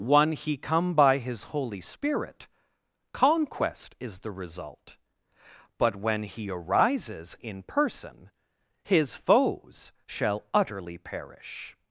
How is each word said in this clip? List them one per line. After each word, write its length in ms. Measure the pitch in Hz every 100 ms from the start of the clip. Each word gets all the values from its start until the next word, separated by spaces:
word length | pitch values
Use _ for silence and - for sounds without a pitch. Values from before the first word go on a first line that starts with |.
When 300 | 113 147 151
he 260 | 156 - 143
come 380 | - 160 180
by 240 | 151 139 135
his 240 | 120 117 -
Holy 260 | 147 127 101
Spirit, 680 | - - 294 262 87 - - _ _ _ _ _ _
conquest 840 | - 277 330 302 - 95 - - -
is 180 | 123 90
the 140 | 113
result; 680 | 92 87 87 76 - - - _ _ _ _ - - _ _
but 180 | 117
when 280 | 101 107 107
he 260 | 104 - 101
arises 880 | 90 85 104 208 277 139 87 82 -
in 220 | 113 98
person, 720 | - - 294 - 85 62 90 _ _ _ _ _
his 320 | - 175 147
foes 760 | - - 226 254 95 - - - _ -
shall 340 | - 113 104 _
utterly 420 | - - 101 87 87
perish. 800 | - 92 71 71 - - - _ _